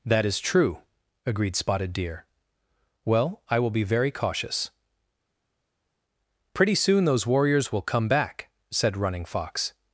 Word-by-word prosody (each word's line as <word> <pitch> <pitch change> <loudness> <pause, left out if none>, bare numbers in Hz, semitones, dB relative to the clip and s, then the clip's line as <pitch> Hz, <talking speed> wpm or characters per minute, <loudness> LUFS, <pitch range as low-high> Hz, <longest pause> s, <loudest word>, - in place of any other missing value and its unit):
"That 110 -3 +3
is 100 -3 0
true," - - +2 0.4
agreed 105 -6 -2
Spotted 95 -1 -1
Deer. 85 -4 -6 0.8
"Well, 115 - +1
I 115 - +2
will 120 0 +1
be 110 0 0
very 115 +6 +1
cautious." - - -3 1.8
"Pretty 195 +2 +4
soon 195 0 +4
those 130 -7 +2
warriors 140 +1 +3
will 105 - -2
come 115 +3 -1
back," - - 0 0.2
said 115 -4 +1
Running 95 -3 -3
Fox. - - -4
115 Hz, 135 wpm, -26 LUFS, 100-135 Hz, 1.8 s, Pretty